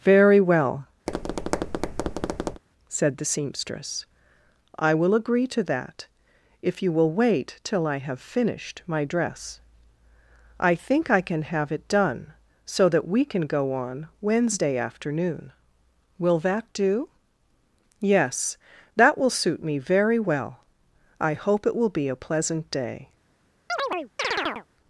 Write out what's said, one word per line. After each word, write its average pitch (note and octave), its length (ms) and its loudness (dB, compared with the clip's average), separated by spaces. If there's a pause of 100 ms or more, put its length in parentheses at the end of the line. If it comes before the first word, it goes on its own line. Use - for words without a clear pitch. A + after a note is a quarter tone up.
"Very G3+ 400 8
well," D3+ 460 2 (2000)
said C#3+ 300 0
the D3+ 80 -8
seamstress, - 800 -6 (760)
"I D#3 140 2
will F3 200 2
agree A#3+ 340 0
to A#3 160 -2
that, C3 440 -6 (540)
if - 200 -4
you F#3 80 0
will D#3+ 220 4
wait G3+ 520 0
till E3+ 220 -2
I C#3+ 120 -2
have C3+ 240 -8
finished - 680 -4
my D#3 160 -2
dress. - 560 -4 (1000)
I F3 180 4
think C#4+ 340 -2
I G3+ 100 4
can E3+ 220 -4
have D3+ 320 -4
it - 160 -10
done, D#3 440 0 (320)
so F#3+ 220 2
that E3 180 2
we A#3 200 0
can E3+ 200 -2
go C#3 280 -2
on C3 340 -6 (140)
Wednesday G3+ 560 0
afternoon. D3 720 -4 (680)
Will E3+ 220 2
that F#3+ 320 -2
do?" G3+ 380 0 (880)
"Yes, F#3 560 0 (400)
that C4 220 6
will C4 140 2
suit - 300 -2
me D3+ 160 -4
very G3+ 420 2
well. C#3+ 440 -2 (560)
I D#3 140 0
hope G#3 320 0
it - 100 0
will A3 160 0
be C#3+ 160 -2
a B2+ 80 -4
pleasant D#3+ 560 -4
day." B2+ 380 -6 (1800)